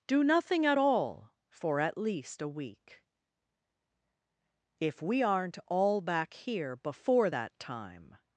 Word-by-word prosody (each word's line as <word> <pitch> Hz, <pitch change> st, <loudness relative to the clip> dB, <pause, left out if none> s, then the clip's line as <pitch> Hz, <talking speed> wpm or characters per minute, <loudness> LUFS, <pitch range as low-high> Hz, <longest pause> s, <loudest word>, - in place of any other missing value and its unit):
Do 280 Hz, +1 st, +4 dB
nothing 320 Hz, +2 st, +4 dB
at 285 Hz, -1 st, +5 dB
all 225 Hz, -, +1 dB, 0.2 s
for 150 Hz, -4 st, -2 dB
at 155 Hz, +3 st, -1 dB
least 195 Hz, -10 st, -5 dB
a 150 Hz, -, -4 dB
week. 145 Hz, -8 st, -13 dB, 1.8 s
If 155 Hz, -1 st, -3 dB
we 235 Hz, +10 st, +1 dB
aren't 190 Hz, -6 st, 0 dB
all 200 Hz, +3 st, +2 dB
back 165 Hz, -3 st, -2 dB
here 160 Hz, -, -6 dB
before 195 Hz, -, +2 dB
that 120 Hz, -, -5 dB
time 95 Hz, -8 st, -13 dB
175 Hz, 130 wpm, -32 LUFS, 145-245 Hz, 1.8 s, at